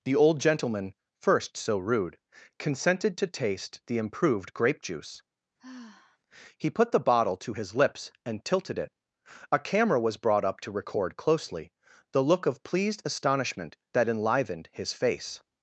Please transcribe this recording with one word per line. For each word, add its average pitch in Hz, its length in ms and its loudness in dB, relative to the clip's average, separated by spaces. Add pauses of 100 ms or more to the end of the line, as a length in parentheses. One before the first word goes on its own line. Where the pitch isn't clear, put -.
The 131 120 0
old 151 240 6
gentleman, 120 560 0 (240)
first - 360 2
so 107 220 -2
rude, 95 400 0 (400)
consented 175 640 0
to 196 80 0
taste 104 580 -6
the 117 140 -2
improved 107 520 0
grape 127 300 0
juice. - 440 -12 (1300)
He 151 140 -2
put 233 200 2
the 180 160 2
bottle 113 300 4
to - 160 -10
his 107 220 -8
lips - 380 2 (120)
and 110 220 -8
tilted 185 320 -2
it. 76 120 -6 (640)
A 143 60 2
camera 196 420 2
was 113 160 0
brought 104 300 2
up 95 160 -4
to 107 100 -10
record 98 460 -4
closely 120 520 -2 (420)
the 135 120 2
look 180 220 2
of 131 180 -2
pleased 202 400 -2
astonishment 135 720 -2 (160)
that 120 160 2
enlivened 110 640 -2
his - 220 -8
face. - 480 -4 (200)